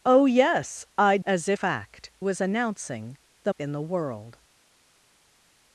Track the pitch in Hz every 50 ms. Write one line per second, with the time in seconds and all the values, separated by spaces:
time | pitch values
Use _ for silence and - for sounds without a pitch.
0 | _ 254 254 269 277 269 240 247 262 320 339 185 139 - - - - _ _ -
1 | 208 202 196 202 180 196 196 175 156 196 196 - - 185 151 113 98 _ - -
2 | - - _ _ 185 196 185 - 196 190 196 233 247 226 196 - - - 135 110
3 | 107 117 135 _ _ _ _ _ _ 208 190 - 143 143 147 147 151 160 185 180
4 | 160 139 117 104 107 117 - _ _ _ _ _ _ _ _ _ _ _ _ _
5 | _ _ _ _ _ _ _ _ _ _ _ _ _ _